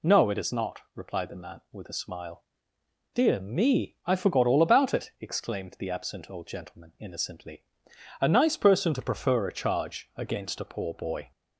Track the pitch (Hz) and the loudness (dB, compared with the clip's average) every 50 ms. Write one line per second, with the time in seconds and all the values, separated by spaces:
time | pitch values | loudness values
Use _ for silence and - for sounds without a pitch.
0 | - 165 202 190 123 101 101 98 90 - 127 117 113 98 - - - _ _ - | 6 8 8 8 6 6 2 -2 -2 -2 -2 -2 -2 -4 -6 -12 -20 _ _ -12
1 | 92 - - 95 92 85 - 92 87 90 87 78 _ _ - 101 90 - - - | -8 -4 -2 -4 -2 -4 -8 -12 -12 -12 -14 -16 _ _ -14 -12 -12 -10 -10 -10
2 | - - 92 87 87 85 85 - _ _ _ _ _ _ _ _ _ _ _ _ | -8 -8 -8 -8 -8 -10 -10 -12 _ _ _ _ _ _ _ _ _ _ _ _
3 | _ _ _ 240 262 226 131 95 92 98 113 151 226 285 262 131 101 - _ _ | _ _ _ 2 2 2 2 0 -4 -4 -2 0 2 2 2 2 0 -2 _ _
4 | _ - 185 185 - 196 - 135 120 120 127 147 165 160 226 262 285 - - - | _ -2 -2 2 2 2 4 4 4 4 6 4 6 6 6 4 4 2 0 -2
5 | - - _ _ 113 - - - - - 110 98 95 92 - _ 98 92 90 90 | -2 -6 _ _ -12 -8 -8 -6 -4 -4 -4 -4 -6 -10 -8 _ -4 -4 -4 -4
6 | - - - 95 80 - 98 90 82 - - 92 82 - _ - 85 82 _ _ | -6 -8 -10 -10 -10 -10 -10 -12 -10 -8 -10 -10 -10 -12 _ -20 -20 -20 _ _
7 | 110 98 87 82 - - 87 - - 82 78 - _ _ _ _ _ - - - | -12 -10 -6 -6 -6 -6 -8 -12 -12 -14 -14 -14 _ _ _ _ _ -20 -20 -20
8 | - - - - 139 143 170 226 311 330 - - - 202 196 190 - 175 147 - | -20 -20 -4 0 2 4 6 6 4 4 0 4 6 6 6 6 2 0 -2 0
9 | - - 113 - - 135 127 117 101 90 - - - 110 95 87 78 80 - - | -2 -4 -4 0 2 2 2 2 0 -2 -4 -4 -2 -2 0 0 -2 -6 -10 -12
10 | - _ _ - 90 - 113 101 98 95 - - 101 _ - 107 95 85 82 - | -16 _ _ -10 -6 -4 -4 -4 -4 -8 -8 -8 -8 _ -6 -6 -4 -4 -6 -6
11 | 85 82 80 76 73 - _ _ _ _ _ | -4 -4 -4 -4 -6 -12 _ _ _ _ _